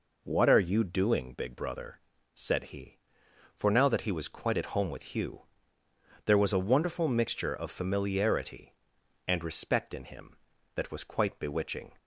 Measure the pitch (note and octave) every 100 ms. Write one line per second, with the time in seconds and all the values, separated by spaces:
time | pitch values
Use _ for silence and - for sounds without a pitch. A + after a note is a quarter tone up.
0 | _ _ D2+ D#2+ B2 A#2+ F2 G#2+ G2 F#2
1 | G2+ G2 C2 C2 B1 B1 C#2 B1+ A1+ -
2 | _ _ _ - - E2 - D2 B1 _
3 | _ _ _ _ - _ G#2+ A2 C3+ A2+
4 | A2 E2 - - A#2 A2 - G#2 F#2+ C2+
5 | - A2+ F2+ G#1 - _ _ _ _ _
6 | _ - - G#2 G2+ G2 F#2+ C3+ E3 -
7 | D#3+ A#2 A2+ - D#2 C#2 E2+ - F#2 G2+
8 | G2+ F#2+ G#2+ D#2+ C2+ A#1+ - _ _ _
9 | _ _ - F2+ D#2+ - - A#2+ - C#2
10 | C2+ A1+ G#1 - _ _ _ - - D#2+
11 | - - G#2 - D2 D2+ - - - -